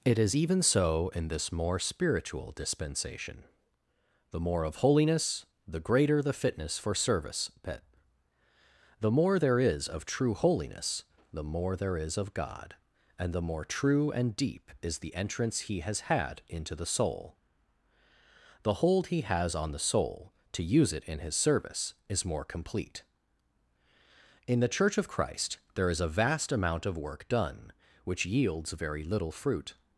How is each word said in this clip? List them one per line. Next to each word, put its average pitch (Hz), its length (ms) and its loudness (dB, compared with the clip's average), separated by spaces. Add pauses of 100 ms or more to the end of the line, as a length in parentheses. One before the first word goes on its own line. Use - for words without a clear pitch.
It 117 140 4
is 107 180 4
even 170 280 4
so 85 480 4
in 82 180 -2
this 78 240 -4
more 85 260 0
spiritual - 760 -2
dispensation: - 920 -8 (880)
the 87 100 -4
more 85 240 0
of 78 120 -4
holiness, 151 680 4 (240)
the 82 100 -6
greater 143 440 4
the 139 100 0
fitness - 460 -4
for 104 160 -2
service; - 580 -2 (100)
pet - 220 -10 (1160)
the 110 100 4
more 175 280 4
there 131 220 4
is 85 300 2
of - 160 -6
true 123 300 0
holiness, 73 680 0 (300)
the 78 100 -6
more 87 320 -2
there 92 220 -2
is 78 200 -4
of 101 160 -4
God, - 440 -8 (420)
and 90 140 0
the 87 80 0
more 80 240 -2
true 143 480 2
and 120 240 0
deep - 340 -4 (100)
is 85 180 -4
the 80 160 -8
entrance 104 480 -2
He 98 180 -4
has 104 200 -4
had 101 460 -2
into 80 300 -8
the 82 100 -6
souL 64 500 -2 (1300)
The 104 120 2
hold 185 340 4
He 170 140 0
has 87 300 0
on 78 200 -2
the 73 80 -6
soul - 520 0 (200)
to 90 100 -4
use 123 300 4
it 78 160 -6
in 78 100 -6
His 82 160 -6
service - 600 0 (120)
is - 180 -2
more 76 200 -4
complete. - 580 -8 (1400)
In 120 140 4
the 120 80 4
Church 202 280 2
of - 120 0
Christ - 500 -4 (160)
there 90 160 2
is 80 80 0
a 87 80 2
vast 117 460 0
amount 87 340 0
of 90 100 -2
work 73 300 -8
done 71 460 -2 (320)
which 87 200 -2
yields 90 460 0
very 76 320 -4
little 85 300 -2
fruit. - 420 -4 (240)